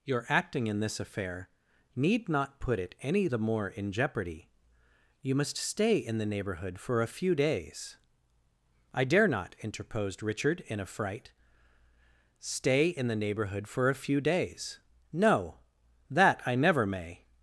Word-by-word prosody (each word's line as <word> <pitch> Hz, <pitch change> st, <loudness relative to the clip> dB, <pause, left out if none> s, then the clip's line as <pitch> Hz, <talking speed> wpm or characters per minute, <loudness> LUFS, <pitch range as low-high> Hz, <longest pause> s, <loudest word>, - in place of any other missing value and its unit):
"Your 120 Hz, -4 st, -2 dB
acting 175 Hz, -7 st, +2 dB
in 105 Hz, -1 st, -1 dB
this 110 Hz, 0 st, -2 dB
affair 90 Hz, -3 st, -7 dB, 0.5 s
need 200 Hz, -, +2 dB
not 140 Hz, -3 st, -1 dB
put 120 Hz, -5 st, -1 dB
it 90 Hz, -, -7 dB
any 190 Hz, +8 st, +2 dB
the 145 Hz, -8 st, 0 dB
more 110 Hz, -2 st, -1 dB
in 100 Hz, +2 st, -6 dB
jeopardy. 85 Hz, -4 st, -3 dB, 0.7 s
You 135 Hz, 0 st, -1 dB
must 145 Hz, 0 st, 0 dB
stay 215 Hz, 0 st, +2 dB
in 115 Hz, -1 st, -3 dB
the 105 Hz, -, -2 dB
neighborhood 100 Hz, -3 st, -5 dB
for 115 Hz, +2 st, 0 dB
a 115 Hz, 0 st, -4 dB
few 185 Hz, -1 st, +1 dB
days" 140 Hz, -, -2 dB, 1.0 s
"I -, -, +2 dB
dare -, -, +7 dB
not," -, -, -2 dB
interposed 105 Hz, -2 st, -6 dB
Richard, 145 Hz, +11 st, 0 dB
in 110 Hz, -, -4 dB
a 95 Hz, -, -6 dB
fright. -, -, -7 dB, 1.1 s
"Stay 150 Hz, +7 st, +3 dB
in 130 Hz, -7 st, -3 dB
the 110 Hz, -2 st, -1 dB
neighborhood 105 Hz, -1 st, -3 dB
for 130 Hz, +4 st, +1 dB
a 135 Hz, 0 st, 0 dB
few 140 Hz, +1 st, +1 dB
days! 160 Hz, +5 st, -1 dB, 0.3 s
No; -, -, +3 dB, 0.5 s
that -, -, +6 dB
I 125 Hz, -, +1 dB
never 135 Hz, -, +5 dB
may." 90 Hz, -3 st, -7 dB
115 Hz, 155 wpm, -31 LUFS, 100-140 Hz, 1.1 s, dare